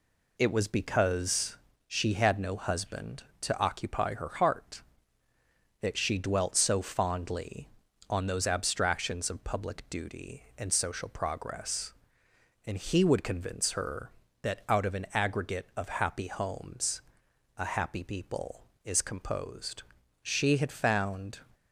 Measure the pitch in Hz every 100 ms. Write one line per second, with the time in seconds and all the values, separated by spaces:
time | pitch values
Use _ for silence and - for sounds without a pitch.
0 | _ _ _ - 123 113 101 101 - -
1 | 95 90 90 - - - _ _ _ -
2 | 113 98 110 98 92 98 - 90 - -
3 | 55 135 - _ - - 95 - - -
4 | 98 - 80 - 170 - _ - - _
5 | _ _ _ _ _ _ _ _ 101 -
6 | - 98 98 98 90 - - 101 - -
7 | 92 90 87 87 - - - - _ _
8 | - 101 95 92 92 90 - - 90 85
9 | - 90 - 98 - 101 95 - - 85
10 | 82 85 90 - - - 95 - 87 -
11 | 104 - 78 80 - - - - - -
12 | _ _ _ _ _ _ - 98 - 170
13 | 185 120 - 90 92 - - - 67 73
14 | - - _ _ 110 98 - 107 98 95
15 | 95 110 104 101 90 90 - - - -
16 | 90 - 92 - 98 - - - - -
17 | - _ _ _ _ - 92 - 85 90
18 | 87 98 - - - - - _ 110 92
19 | - 95 - 101 92 - - - - -
20 | _ _ - - 143 143 147 - 120 107
21 | 98 95 98 - - _ _